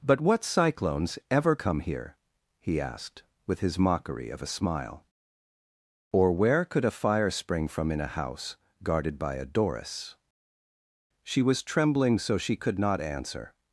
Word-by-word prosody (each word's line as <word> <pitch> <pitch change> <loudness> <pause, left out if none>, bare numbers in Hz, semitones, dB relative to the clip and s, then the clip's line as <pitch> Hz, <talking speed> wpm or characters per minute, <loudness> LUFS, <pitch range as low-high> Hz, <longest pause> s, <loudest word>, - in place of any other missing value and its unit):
"But 140 -1 +5
what 220 +8 +4
cyclones 85 - +1
ever 145 +4 +5
come 85 - -1
here?" 75 -8 -7 0.4
he 80 -3 -1
asked, 70 -3 -9 0.2
with - - -1
his 90 -2 -1
mockery 90 -2 0
of - - -10
a - - -8
smile. - - -4 1.1
"Or 95 -1 +6
where 115 - +4
could 150 -6 -1
a 115 - +4
fire 105 -2 +2
spring 85 -4 -2
from 80 +1 -2
in 75 - -2
a 75 - -3
house - - -6 0.3
guarded 80 -3 -1
by 70 -3 -3
a 65 0 -6
Doris?" 95 +7 -3 1.1
She 135 - +2
was 130 0 +3
trembling 140 -8 +3
so - - 0
she - - -1
could 95 - -2
not 100 -2 +1
answer. 70 -4 -7
95 Hz, 155 wpm, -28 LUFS, -, 1.1 s, Or